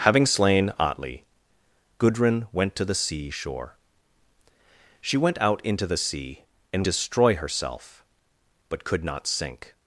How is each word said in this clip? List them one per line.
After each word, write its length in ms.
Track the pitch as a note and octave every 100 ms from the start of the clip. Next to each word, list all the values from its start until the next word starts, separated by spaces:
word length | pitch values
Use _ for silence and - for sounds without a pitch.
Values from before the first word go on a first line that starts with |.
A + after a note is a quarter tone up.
Having 240 | G#2+ B2+
slain 460 | C#3 - G2 G2 G2 -
Atli, 460 | D2+ C#2 C2+ B1 _ _ _ _ _ _ _ _
Gudrun 480 | A2+ A2+ A#2+ A#2 A2+
went 240 | F2+ G2
to 80 | -
the 120 | G2
sea 340 | F#2+ - D#2 C#2+
shore. 460 | - - B1+ B1 _ _ _ _ _ _ _ _ _ _ _ _ _
She 160 | -
went 240 | C#3 E3+ E3+
out 220 | G#2 G#2
into 220 | - G#2
the 100 | F#2
sea, 460 | E2+ - D2 C2 C2+ _ _ _
and 140 | F#2
destroy 540 | F#2+ - - - A#2+
herself, 680 | F2 D2+ - C2+ B1+ - - _ _ _ _ _ _ _
but 160 | -
could 180 | - F2+
not 240 | D#2+ C#2 -
sink. 480 | - D2 B1 - _